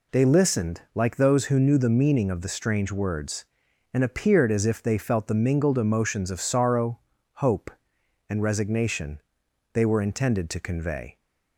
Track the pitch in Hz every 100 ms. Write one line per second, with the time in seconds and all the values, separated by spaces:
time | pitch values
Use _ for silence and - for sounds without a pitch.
0 | _ 127 131 160 190 - 85 85 _ 104
1 | 117 - 135 143 - 135 135 143 123 117
2 | 143 139 98 90 95 - 117 107 98 98
3 | 98 80 71 - - _ _ _ _ 127
4 | 127 - 208 196 120 104 110 110 117 110
5 | - 113 - 110 120 143 147 131 107 110
6 | 110 107 95 90 - 123 123 120 117 117
7 | _ _ _ - 135 95 - - _ _
8 | _ _ _ 104 107 104 104 113 117 -
9 | 73 73 _ _ _ _ _ - 113 110
10 | 101 - 131 101 82 87 - 85 82 71
11 | 62 _ _ _ _